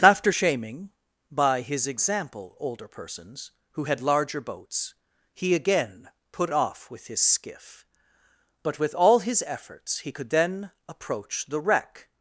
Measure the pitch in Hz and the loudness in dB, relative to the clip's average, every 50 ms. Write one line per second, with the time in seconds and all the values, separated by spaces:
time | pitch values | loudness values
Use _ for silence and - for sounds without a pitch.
0 | - 196 202 - - 208 180 - 190 175 143 123 110 110 117 156 196 196 _ _ | 10 8 8 8 2 0 0 2 2 2 0 0 -4 -8 -10 -14 -14 -16 _ _
1 | _ _ _ _ _ _ 147 139 143 135 135 127 120 120 143 135 127 139 135 - | _ _ _ _ _ _ 0 2 4 4 4 2 -2 -4 -4 -2 -2 -4 -4 -2
2 | - - 208 208 170 135 - 107 95 90 - - - 135 120 110 110 101 - - | -2 0 0 -2 -4 -6 -10 -12 -14 -14 -12 -8 -6 -6 -6 -8 -12 -14 -12 -14
3 | 87 82 - - 82 95 127 - - - _ _ _ _ _ - 147 139 143 113 | -12 -12 -12 -14 -16 -16 -16 -16 -16 -16 _ _ _ _ _ -6 -2 -2 -2 0
4 | 123 143 143 147 147 139 - 147 117 123 98 90 90 _ - - - - - _ | 2 2 2 2 0 -2 -6 -8 -8 -8 -10 -10 -12 _ -8 -8 -8 -8 -14 _
5 | _ _ _ _ _ _ _ - 185 180 175 165 - 196 196 170 127 104 92 95 | _ _ _ _ _ _ _ -4 0 2 2 2 2 2 2 2 0 -2 -8 -18
6 | - - _ _ _ _ - - 175 170 147 151 127 98 - - - - 123 113 | -20 -20 _ _ _ _ -4 -4 -2 0 2 0 0 0 -4 -12 -16 -16 -16 -16
7 | - - 113 - - - - - - - 71 - - - - - _ _ _ _ | -14 -8 -4 0 2 2 2 0 -2 -12 -16 -16 -20 -20 -20 -20 _ _ _ _
8 | _ _ _ _ _ _ _ _ _ _ _ _ _ 156 143 - 151 147 - 175 | _ _ _ _ _ _ _ _ _ _ _ _ _ -4 0 0 -2 0 2 6
9 | 175 202 240 233 180 214 - - 170 151 135 - - - - - _ - - - | 8 8 8 6 4 0 -2 -2 -2 -2 -8 -10 -10 -18 -20 -16 _ -8 -8 -6
10 | - 147 - - 135 113 156 156 165 180 185 196 202 185 _ _ _ - 156 _ | -6 -8 -8 -8 -6 0 2 2 2 2 -2 -8 -10 -12 _ _ _ -18 -16 _
11 | - - 135 107 101 _ - - - - 143 151 156 196 208 135 - _ _ - | -6 -6 -6 -6 -6 _ -8 -10 -8 -6 -6 -2 0 2 2 2 0 _ _ -20
12 | - _ _ _ | -20 _ _ _